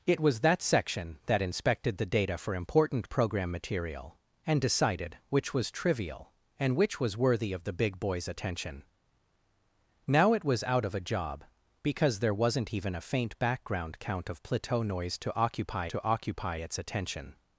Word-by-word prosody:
It 175 -2 +5
was 150 -7 +4
that 165 +7 +5
section 85 -7 +1
that 110 -5 +3
inspected 90 0 0
the 110 - -2
data 95 -2 +1
for 100 +2 -4
important 125 - +2
program 105 -8 +1
material 85 -5 -6 0.3
and 155 -2 +4
decided 130 -6 +2
which 140 0 +1
was 130 -6 +1
trivial 115 - -2 0.3
and 130 -2 +2
which 205 +3 +3
was 115 -6 -1
worthy 120 -5 +3
of 90 -2 -7
the 100 - -4
Big 95 0 0
Boy's 90 -3 -2
attention. 85 -6 -6 1.2
Now 160 +11 +7
it 220 - +1
was 130 -7 +2
out 125 -2 +2
of 100 - -4
a 100 - -2
job 90 - -4 0.4
because 145 -6 +2
there 110 -1 +2
wasn't 115 +2 +1
even 100 -3 -3
a 85 - -6
faint 120 +4 -2
background 105 -9 -2
count - - -5
of - - -9
plateau 120 -1 -1
noise 90 -5 -3
to - - -5
occupy 110 -6 -1
to - - -5
occupy 110 -6 -1
its 80 0 -5
attention. - - -5
110 Hz, 170 wpm, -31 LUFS, 90-130 Hz, 1.2 s, Now